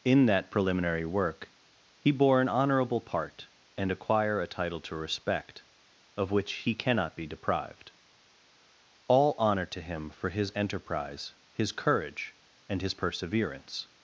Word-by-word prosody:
In 130 +1 +8
that 100 -5 +3
preliminary 90 -5 +1
work, 95 +3 -2 0.5
he 145 - +5
bore 135 -2 +6
an 130 - +2
honorable 130 -3 +3
part, - - -5 0.3
and 95 -1 0
acquire 105 +2 +1
a 85 - -3
title 85 -3 -4
to 80 - -9
respect, 80 -1 -3 0.5
of 100 -1 -1
which 100 0 +1
he 115 - -1
cannot 110 -7 0
be 80 - -8
deprived. 80 +2 -4 1.2
All 140 +4 +6
honor 100 -5 +2
to 95 -3 -8
him 80 -2 -8
for 95 +5 -5
his 100 +2 -2
enterprise, 105 -1 -4 0.2
his - - -1
courage, - - -1 0.3
and 95 -3 -3
his 95 0 -2
perseverance! 95 +3 -3
100 Hz, 140 wpm, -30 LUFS, 90-115 Hz, 1.2 s, In